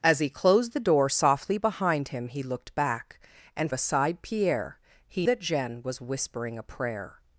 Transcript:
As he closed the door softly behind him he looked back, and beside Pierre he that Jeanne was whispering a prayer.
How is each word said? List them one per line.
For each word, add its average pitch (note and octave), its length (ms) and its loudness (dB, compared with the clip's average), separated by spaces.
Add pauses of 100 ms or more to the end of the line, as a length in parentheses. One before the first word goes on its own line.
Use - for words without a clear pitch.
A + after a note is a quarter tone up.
As D#3+ 160 4
he D3+ 100 0
closed A3 440 4
the D4+ 60 -2
door D3 300 4
softly D3 480 2
behind F3 520 0
him A#2+ 180 -8
he C3 140 -8
looked B2+ 320 -8
back, B2+ 460 -4 (360)
and - 160 -2
beside D3 540 -2
Pierre F3 560 -2 (280)
he - 200 -2
that B3 160 2
Jeanne C3+ 440 -2
was B2+ 180 -6
whispering A#2+ 560 -6
a A2 60 -10
prayer. A2+ 580 -6 (180)